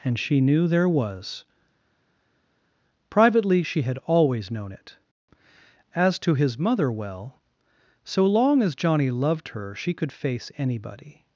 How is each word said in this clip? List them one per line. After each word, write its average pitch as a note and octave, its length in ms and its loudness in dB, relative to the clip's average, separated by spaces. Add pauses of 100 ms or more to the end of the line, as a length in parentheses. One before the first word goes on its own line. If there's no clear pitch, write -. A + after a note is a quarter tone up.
And B2 140 -2
she C#3 240 0
knew D3 260 2
there E3+ 220 2
was; G#2+ 560 -4 (1600)
privately G3+ 540 4
she D3+ 200 -2
had B2 240 -4
always B2+ 460 2
known G#2 200 -8
it. - 240 -20 (1000)
As F3+ 260 2
to E3 140 0
his C3 240 0
mother F#3 320 0
well, G#2 480 -10 (640)
so - 240 0
long B3 360 4
as F3 120 0
Johnny D3+ 360 2
loved C#3+ 380 -2
her G2+ 260 -12
she - 180 -6
could D#3+ 200 -4
face - 440 -6
anybody. A#2 680 -6 (140)